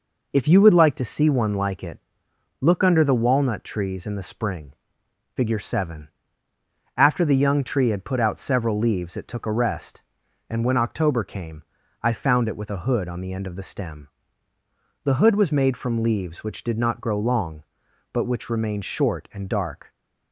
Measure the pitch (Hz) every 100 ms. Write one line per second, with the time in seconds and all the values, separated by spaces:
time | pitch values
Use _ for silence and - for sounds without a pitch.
0 | _ _ _ 139 139 185 208 175 156 -
1 | 123 - 151 135 107 101 98 95 87 -
2 | _ _ _ _ _ _ 139 175 185 165
3 | 143 123 117 139 135 107 - 110 98 95
4 | 107 101 92 - 107 90 71 - _ _
5 | _ _ _ - 113 110 - 113 87 78
6 | 73 _ _ _ _ _ _ _ _ -
7 | 143 - 160 135 139 143 131 139 123 101
8 | - 127 110 - - 127 113 107 117 98
9 | 87 101 - 117 110 110 117 80 - -
10 | _ _ _ _ _ 113 117 127 117 -
11 | 156 123 101 101 82 78 _ _ _ _
12 | 120 117 139 123 113 82 104 95 90 120
13 | 87 87 92 95 95 87 - - 87 76
14 | 71 _ _ _ _ _ _ _ _ _
15 | 139 127 220 202 190 143 135 127 127 117
16 | 113 107 90 82 110 - - 113 120 113
17 | 117 104 110 123 85 78 - _ _ _
18 | _ 123 113 120 - 113 110 104 98 -
19 | 135 82 _ 101 95 107 85 69 - _
20 | _ _ _